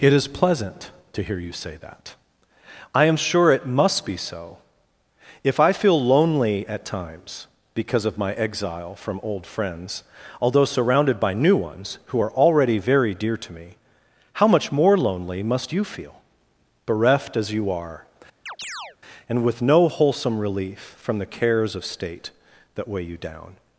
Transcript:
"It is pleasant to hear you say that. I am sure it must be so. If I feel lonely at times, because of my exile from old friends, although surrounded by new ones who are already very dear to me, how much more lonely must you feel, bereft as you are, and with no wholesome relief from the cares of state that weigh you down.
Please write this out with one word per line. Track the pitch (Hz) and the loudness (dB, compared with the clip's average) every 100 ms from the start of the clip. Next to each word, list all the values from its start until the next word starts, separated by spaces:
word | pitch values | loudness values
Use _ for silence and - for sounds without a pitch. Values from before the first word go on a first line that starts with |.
"It | 143 | 6
is | 143 - - | 4 0 0
pleasant | 180 156 101 - - - _ | 0 2 -4 -10 -20 -20 _
to | - | -8
hear | 95 95 | -6 -6
you | 87 | -8
say | - 87 | -12 -14
that. | 80 - - - - _ _ _ _ - - - | -14 -18 -20 -20 -20 _ _ _ _ -20 -20 -2
I | 131 | 4
am | 156 156 | 4 4
sure | - 175 170 | 2 4 6
it | 131 131 | 4 2
must | 127 185 - | 2 2 0
be | - 90 | -6 -8
so. | - 85 85 101 _ _ _ _ _ _ - - | -10 -12 -16 -18 _ _ _ _ _ _ -20 -4
If | 139 127 | -2 4
I | 160 | 4
feel | 190 208 160 | 4 2 4
lonely | 123 135 165 151 113 101 104 | 4 4 4 2 0 0 -4
at | 104 | -10
times, | - 98 85 80 - - - _ _ | -8 -8 -8 -14 -18 -18 -20 _ _
because | - 110 120 | -8 -2 0
of | 107 101 | 0 -2
my | 98 | -4
exile | 104 113 98 95 85 87 | -2 -4 -4 -8 -8 -12
from | 101 - 95 | -10 -8 -8
old | 113 98 | -6 -8
friends, | 87 - 98 85 95 - _ - - - | -8 -6 -4 -6 -12 -14 _ -20 -20 -2
although | 123 143 | 2 4
surrounded | 139 - 120 131 147 107 | 2 2 2 2 2 2
by | 104 | 0
new | 98 160 | 2 2
ones | 175 85 87 - - | 2 0 -10 -14 -16
who | - 123 | -6 -2
are | 107 | -2
already | 131 156 156 127 110 | 4 4 4 2 0
very | 92 139 117 | 2 2 2
dear | 92 107 110 | -2 -4 -4
to | - | -8
me, | 85 87 _ _ _ _ _ _ - | -16 -18 _ _ _ _ _ _ 0
how | 214 | 4
much | 170 - | 4 2
more | 143 180 196 | 2 4 4
lonely | 117 92 90 92 | 2 -2 -6 -4
must | 107 127 - | -2 -2 -2
you | 175 | -4
feel, | 208 - 73 - _ _ _ _ _ _ - | -4 -8 -16 -20 _ _ _ _ _ _ -4
bereft | 107 117 139 - 117 | 2 4 2 0 -4
as | 104 | -2
you | 107 98 | -4 -2
are, | 87 85 80 - _ - _ 906 - - - 960 _ - - - | -4 -8 -14 -20 _ -20 _ -20 -16 -16 -14 -16 _ -20 -20 -6
and | 120 | -2
with | 120 117 | -2 0
no | 123 160 170 | 4 6 4
wholesome | - 147 135 127 110 | 2 0 2 -4 -2
relief | 104 98 95 107 - - | -2 -4 -6 -10 -20 -10
from | - 107 | -6 -6
the | 95 | -6
cares | - 117 113 110 92 | -2 0 0 -2 -6
of | |
state | - - 87 87 - _ _ _ _ - | -10 -10 -10 -10 -16 _ _ _ _ -12
that | 104 | -8
weigh | 98 85 | -8 -8
you | 82 | -10
down. | 85 80 82 98 _ | -12 -14 -18 -20 _